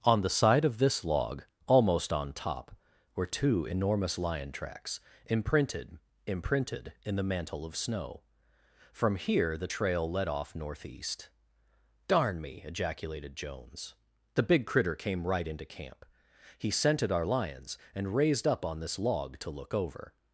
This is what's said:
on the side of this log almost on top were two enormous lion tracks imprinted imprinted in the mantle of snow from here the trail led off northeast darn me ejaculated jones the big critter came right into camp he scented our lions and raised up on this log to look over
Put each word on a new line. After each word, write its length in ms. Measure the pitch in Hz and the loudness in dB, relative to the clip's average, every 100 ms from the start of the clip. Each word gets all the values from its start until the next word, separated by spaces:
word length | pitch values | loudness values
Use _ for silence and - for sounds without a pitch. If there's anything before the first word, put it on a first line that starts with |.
on 180 | 120 113 | 6 6
the 100 | 92 | 4
side 340 | - 110 127 | 4 6 6
of 140 | 151 110 | 4 2
this 260 | 135 - | 2 2
log 380 | 82 73 57 69 - _ - | 0 2 2 -6 -12 _ 6
almost 440 | 131 107 85 - | 6 8 4 2
on 220 | 76 71 | -2 -2
top 420 | - - 65 - - _ _ _ | -6 -4 -6 -8 -20 _ _ _
were 140 | - 90 | -4 -4
two 380 | - 143 101 | 0 2 2
enormous 520 | 65 92 98 104 92 - | 0 0 2 2 0 0
lion 340 | 85 78 71 | -2 -2 -6
tracks 480 | 67 71 - - - _ - | -8 -10 -10 -10 -10 _ -20
imprinted 760 | - 113 - 151 139 82 - 80 _ _ - | -2 -2 2 2 2 -4 -10 -16 _ _ -6
imprinted 680 | 92 - 139 131 - - - | -4 0 0 0 -6 -10 -10
in 140 | - 98 | -4 -2
the 120 | 95 | 0
mantle 360 | 92 82 76 | -2 -4 -6
of 100 | 80 | -8
snow 460 | - - 110 78 - _ _ _ _ _ _ - | -6 -4 -4 -6 -10 _ _ _ _ _ _ -20
from 220 | - 113 | 0 2
here 420 | 98 - 208 82 80 | 2 2 2 2 0
the 100 | 90 | -4
trail 440 | - 101 87 82 | 0 2 2 0
led 180 | 92 92 | 0 0
off 260 | 73 73 | -2 -4
northeast 760 | 80 76 76 - 62 - - - _ _ _ _ _ _ _ - | -6 -6 -8 -12 -10 -8 -8 -12 _ _ _ _ _ _ _ 2
darn 320 | 156 120 87 | 2 4 -2
me 220 | 73 82 | -8 -10
ejaculated 760 | 80 82 87 80 80 78 71 69 | -10 -2 -2 -2 -6 -6 -8 -8
jones 580 | 73 67 65 76 - _ _ _ _ - | -8 -10 -12 -14 -16 _ _ _ _ -2
the 80 | |
big 220 | 117 170 113 | 4 2 4
critter 300 | 135 92 78 | 2 2 -2
came 300 | 107 92 87 | -4 -2 0
right 220 | 92 80 | 0 -2
into 180 | 78 73 | -6 -10
camp 400 | - 71 - - _ _ _ - - | -12 -14 -16 -20 _ _ _ -20 -6
he 120 | 107 | -4
scented 420 | - 151 151 104 | 2 2 2 2
our 140 | 87 85 | 2 2
lions 520 | 127 85 67 65 - - 95 | 0 -2 -8 -12 -16 -10 -6
and 180 | 98 | -2
raised 320 | 113 156 135 151 | 2 2 4 2
up 200 | 123 85 | 0 -2
on 140 | 80 | -4
this 200 | 80 - | -6 -2
log 400 | 113 95 69 67 | 0 0 -4 -8
to 100 | - | -10
look 240 | 71 69 | -8 -4
over 400 | 110 87 - - _ _ | -2 -2 -6 -16 _ _